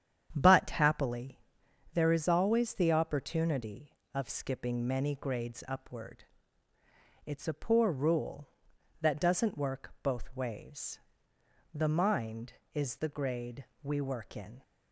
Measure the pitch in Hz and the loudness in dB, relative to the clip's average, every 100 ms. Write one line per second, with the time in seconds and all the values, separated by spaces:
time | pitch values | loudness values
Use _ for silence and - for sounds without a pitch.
0 | _ _ _ 143 165 190 - - 151 - | _ _ _ 6 8 8 4 2 2 2
1 | 131 120 131 - _ _ _ _ - 170 | -2 -4 -8 -14 _ _ _ _ -6 0
2 | 160 165 156 170 196 233 240 - 165 160 | 2 2 2 2 4 2 0 0 2 4
3 | 160 143 - 160 165 139 110 104 147 _ | 2 -2 -2 -2 0 0 -4 -10 -14 _
4 | _ 139 131 - - 131 123 120 120 131 | _ -6 -4 -6 -4 -4 -2 -2 0 0
5 | 143 143 139 123 120 117 - 135 - 120 | -2 -2 -4 -4 -4 -8 -8 -10 -8 -12
6 | 110 - - _ _ _ _ _ _ _ | -12 -16 -20 _ _ _ _ _ _ _
7 | _ _ - 147 - 147 - 226 226 135 | _ _ -10 -6 -4 -6 2 4 4 2
8 | 151 165 120 - 143 _ _ _ _ _ | 2 2 -2 -8 -16 _ _ _ _ _
9 | 156 147 175 180 220 147 139 135 - - | 0 2 2 2 0 0 -4 -4 -12 -4
10 | 139 123 - 127 127 104 113 143 - - | -2 -2 -4 -4 -4 -6 -12 -10 -10 -12
11 | _ _ _ _ _ _ _ 147 156 160 | _ _ _ _ _ _ _ -2 0 2
12 | 196 175 113 113 117 - _ 151 135 - | 2 0 -2 -8 -10 -14 _ -4 -2 -2
13 | 156 - 135 123 120 120 - _ 143 143 | -4 -2 -2 -2 -6 -10 -14 _ -4 -2
14 | 135 123 - 117 98 123 _ _ _ | -2 -4 -6 -10 -12 -14 _ _ _